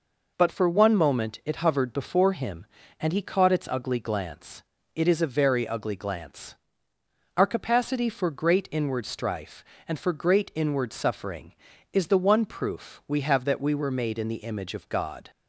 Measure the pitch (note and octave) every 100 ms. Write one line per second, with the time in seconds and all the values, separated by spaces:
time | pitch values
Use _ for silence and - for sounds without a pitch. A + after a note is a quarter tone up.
0 | _ _ _ - E3+ - F3+ F3 A3 G#3+
1 | D3+ B2+ A2+ - - D3 E3 C#3 B2+ C3+
2 | - F3+ F#3+ F3+ A#2+ F2 G2 _ - _
3 | D#3 F#3 - - F#3 F#3 - C3 B2+ B2
4 | A2 G#2 F2 D2 - - _ _ _ -
5 | E3 D#3+ D#3+ B2+ C#3 B2 A2+ A2+ G#2+ G2+
6 | G2+ F2+ D2+ - - - _ _ _ _
7 | _ _ _ - G3 G#3 - A#3+ A#3+ B3
8 | A#3+ - F3 C#3 D#3+ F#3 - D#3 D3 B2+
9 | G#2+ - A2+ E2+ D2+ - _ - - D#3+
10 | F#3 D3+ F3 G3 G3+ - D3+ C#3 A#2+ -
11 | C3+ - G2+ D#2+ E2 _ - - _ G3+
12 | E3 F#3+ F#3 A3 A3+ - A#2 E2+ - -
13 | - D3 C#3 C3+ B2+ C3 C#3+ C#3+ C#3+ B2+
14 | A#2 A2 A2 A2+ A2+ G#2+ F#2 G2 _ G2+
15 | D#2+ C2 - _